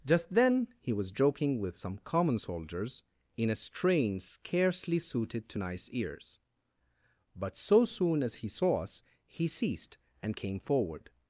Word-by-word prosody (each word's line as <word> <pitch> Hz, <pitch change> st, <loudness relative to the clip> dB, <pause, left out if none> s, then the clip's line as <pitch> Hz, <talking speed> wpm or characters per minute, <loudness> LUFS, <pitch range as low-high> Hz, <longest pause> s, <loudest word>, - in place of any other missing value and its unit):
Just 170 Hz, +4 st, +2 dB
then 250 Hz, +1 st, +5 dB
he 120 Hz, -, -3 dB
was 100 Hz, -3 st, -3 dB
joking 140 Hz, +3 st, +2 dB
with 90 Hz, -3 st, -5 dB
some 95 Hz, +1 st, -7 dB
common 165 Hz, -9 st, +1 dB
soldiers 90 Hz, +6 st, -5 dB, 0.3 s
in 115 Hz, -1 st, 0 dB
a 110 Hz, -, 0 dB
strain 140 Hz, -, +2 dB
scarcely 175 Hz, -, 0 dB
suited 115 Hz, -8 st, -2 dB
to 105 Hz, -, -6 dB
nice 90 Hz, -2 st, -4 dB
ears, -, -, -7 dB, 1.0 s
but -, -, -6 dB
so 215 Hz, +3 st, +7 dB
soon 175 Hz, -10 st, +2 dB
as 120 Hz, -3 st, 0 dB
he 110 Hz, -, -8 dB
saw 175 Hz, -, +3 dB
us -, -, -3 dB, 0.2 s
he 165 Hz, 0 st, -3 dB
ceased 160 Hz, 0 st, 0 dB, 0.2 s
and 110 Hz, +1 st, -5 dB
came 95 Hz, -1 st, -6 dB
forward. 115 Hz, -, -2 dB
130 Hz, 155 wpm, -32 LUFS, 100-170 Hz, 1.0 s, so